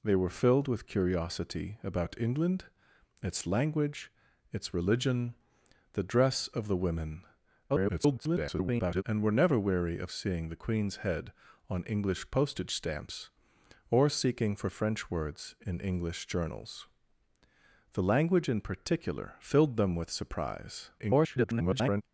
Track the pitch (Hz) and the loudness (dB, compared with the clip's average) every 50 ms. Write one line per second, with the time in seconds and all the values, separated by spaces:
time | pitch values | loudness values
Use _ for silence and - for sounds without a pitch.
0 | - 110 98 92 92 87 - - - 123 127 143 139 135 117 107 - - - 104 | 4 4 4 4 4 0 0 2 4 6 6 6 4 0 -4 -4 -6 -2 0 2
1 | 92 90 92 85 82 85 - - 85 - - 82 82 90 101 - - 95 87 90 | 2 2 2 0 0 -2 -4 -6 -6 -6 -4 -6 -6 -8 -10 -8 -8 -4 -2 -2
2 | 85 82 - - 117 117 127 147 165 180 185 185 - - _ _ _ _ _ _ | -2 -2 -4 -2 -2 -2 0 2 2 0 0 -2 -4 -12 _ _ _ _ _ _
3 | _ _ _ _ - 92 - - - 85 92 113 143 156 151 156 147 147 143 - | _ _ _ _ -6 -6 -6 -4 -2 0 0 2 2 2 2 0 0 0 -2 -8
4 | - - _ _ _ _ _ _ _ _ - 101 - - - 87 87 92 110 127 | -16 -16 _ _ _ _ _ _ _ _ -8 -8 -8 -4 -2 0 4 4 2 4
5 | 131 135 123 123 120 120 117 _ _ _ _ _ _ _ _ _ _ _ - 104 | 2 0 0 0 -2 -4 -6 _ _ _ _ _ _ _ _ _ _ _ -4 -4
6 | 92 92 - 120 131 131 - - - - - - 107 104 98 90 92 87 82 82 | -4 2 4 4 4 4 2 -2 -6 -6 -6 -6 -2 -2 0 0 2 0 0 0
7 | 78 78 78 80 - - _ _ _ _ _ _ _ _ 139 175 190 208 196 - | -4 -4 -8 -10 -14 -20 _ _ _ _ _ _ _ _ 0 2 2 0 0 2
8 | - 147 135 113 - 151 170 180 156 143 - 170 - - 123 117 95 90 85 92 | 2 2 2 2 -2 -2 0 0 -2 -2 -2 -2 0 0 0 0 0 0 0 0
9 | 98 - 107 107 104 107 104 120 165 175 147 110 98 101 92 90 87 85 85 98 | 0 0 0 2 2 4 4 4 4 4 4 2 2 2 2 2 2 0 -2 -4
10 | - - - - - 104 90 85 82 80 82 - - - 113 110 104 98 - - | -6 -8 -8 -4 -2 -2 -2 -2 -4 -6 -8 -8 -4 -2 0 0 0 -2 -4 -4
11 | - 101 82 76 - - - _ - - - _ _ - 101 90 - - 110 104 | -2 -2 -2 -2 -4 -10 -16 _ -20 -20 -20 _ _ -4 -4 -4 -2 -2 -2 0
12 | 101 98 92 - - - - 127 147 143 - - 90 - - - - 82 78 71 | 2 0 0 -2 -4 -2 0 0 0 0 -2 -6 -6 -6 -6 -4 -4 -4 -6 -6
13 | - - - - - - _ _ _ _ _ _ _ _ - - _ _ 117 123 | -8 -10 -12 -14 -14 -18 _ _ _ _ _ _ _ _ -20 -20 _ _ 4 4
14 | 143 147 - - - 127 120 - 113 104 98 - - 95 - - 107 107 110 - | 4 4 2 0 0 -2 0 0 -2 -2 -2 -2 -4 -6 -4 -2 -2 -2 -2 -4
15 | - - - 82 78 76 71 - - - - _ - 101 87 - - 98 90 87 | -6 -4 -4 -4 -2 -4 -6 -10 -16 -18 -18 _ -6 -6 -6 -4 -2 -2 -2 -2
16 | 85 82 82 - - - - 90 82 76 62 52 55 - - - - _ _ _ | -2 -4 -6 -6 -8 -4 -2 -2 -2 -2 -4 -10 -12 -14 -16 -16 -18 _ _ _
17 | _ _ _ _ _ _ _ _ _ _ _ _ _ _ _ _ _ _ - - | _ _ _ _ _ _ _ _ _ _ _ _ _ _ _ _ _ _ -4 0
18 | 92 95 107 135 160 170 185 175 156 - 120 104 - - 95 - _ - 170 165 | 2 4 4 4 4 4 2 2 2 2 -2 -2 -2 -4 -10 -8 _ -2 -2 0
19 | - 92 76 57 50 - - - - - - 139 156 147 117 110 104 95 87 85 | 0 -4 -4 -4 -8 -10 -14 -18 -6 2 4 4 4 4 4 2 2 2 2 -2
20 | 82 - - - - - - - 78 60 50 - - - - - - - _ _ | -2 -4 -6 -8 -8 -6 -4 -4 -4 -4 -6 -8 -10 -14 -14 -14 -16 -18 _ _
21 | - 104 110 143 160 - - 127 117 101 113 117 165 180 98 131 113 139 - 208 | 0 2 4 4 4 2 2 0 0 0 0 0 0 0 2 2 2 2 0 0
22 | - _ | -2 _